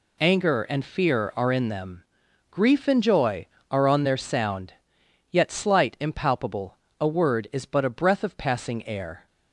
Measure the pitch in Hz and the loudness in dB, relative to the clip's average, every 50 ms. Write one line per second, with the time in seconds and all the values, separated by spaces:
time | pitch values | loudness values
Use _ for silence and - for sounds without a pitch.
0 | _ _ _ _ 151 170 190 185 180 165 139 117 - - 139 139 131 - - - | _ _ _ _ 2 2 2 4 2 2 0 0 -2 -2 -4 -6 -6 -6 -2 0
1 | 185 165 135 113 107 - - 117 123 127 127 127 127 110 107 95 95 95 90 87 | 2 2 2 2 0 -2 -2 -2 0 0 0 0 0 -2 -4 -6 -8 -10 -14 -16
2 | _ _ _ _ _ _ _ _ _ _ _ 170 208 247 285 277 - 285 269 247 | _ _ _ _ _ _ _ _ _ _ _ 0 4 4 4 2 2 0 2 2
3 | 196 226 208 160 127 110 101 85 - _ _ _ _ _ 135 139 139 135 139 143 | 4 4 4 4 2 2 -2 -4 -10 _ _ _ _ _ 0 2 4 4 4 2
4 | 143 135 135 127 - - - 127 110 104 98 95 92 87 - _ _ _ _ _ | 2 0 0 -2 -4 -4 -2 -2 -2 -2 -4 -6 -10 -14 -18 _ _ _ _ _
5 | _ _ _ _ _ _ - 175 165 - - - - 214 196 185 151 113 - _ | _ _ _ _ _ _ 0 0 0 0 -2 -6 0 2 4 4 2 2 -2 _
6 | 147 156 147 - - 143 127 - - 107 101 104 98 90 _ _ _ _ _ _ | -6 -6 -6 -2 0 0 0 0 -2 -6 -6 -6 -8 -8 _ _ _ _ _ _
7 | 147 156 151 175 175 143 120 113 107 - - 135 - _ - 143 135 131 113 - | -2 -2 0 2 2 2 2 -2 -4 -6 -8 -8 -8 _ -2 0 0 0 -4 0
8 | 160 180 196 - - 196 _ - - 139 123 117 - - 120 113 - - 107 98 | 0 0 2 0 -2 -8 _ -6 -2 -2 -2 -2 -4 -8 -8 -8 -6 -8 -8 -8
9 | 92 82 80 - _ _ _ _ _ _ | -8 -10 -12 -16 _ _ _ _ _ _